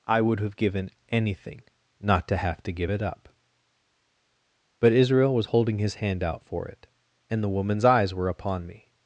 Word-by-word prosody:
I 110 0 +3
would 110 0 +2
have 105 -1 -4
given 95 -3 -2 0.2
anything 110 -5 -3 0.4
not - - +1
to - - +1
have - - -4
to - - -5
give 90 +1 -4
it 105 +1 -2
up. 100 - -7 1.5
But 115 -1 +7
Israel 130 +1 +5
was 110 -2 0
holding 115 -2 +2
his 105 -1 -2
hand 95 -4 -3
out 80 -2 -4
for - - -7
it - - -19 0.4
and 110 -1 -2
the 105 - -1
woman's 100 +3 -1
eyes 120 -7 +6
were 90 0 -2
upon 90 -1 -5
me. 85 - -20
105 Hz, 185 wpm, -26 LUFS, 95-115 Hz, 1.5 s, But